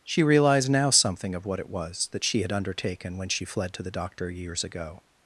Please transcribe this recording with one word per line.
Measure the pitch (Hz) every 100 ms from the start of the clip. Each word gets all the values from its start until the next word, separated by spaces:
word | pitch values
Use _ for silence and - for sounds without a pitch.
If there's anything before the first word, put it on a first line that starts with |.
She | - -
realized | 151 147 143 139 131
now | 139 139
something | - 107 90 98
of | 90
what | 98 95
it | -
was | 98 82 90 -
that | 101
she | - 113
had | 92
undertaken | 101 98 92 - 90 92 92
when | 92
she | -
fled | 90 - 92
to | -
the | 92
doctor | 92 87 - 90
years | 90 87 85
ago. | 90 87 80 90 _ _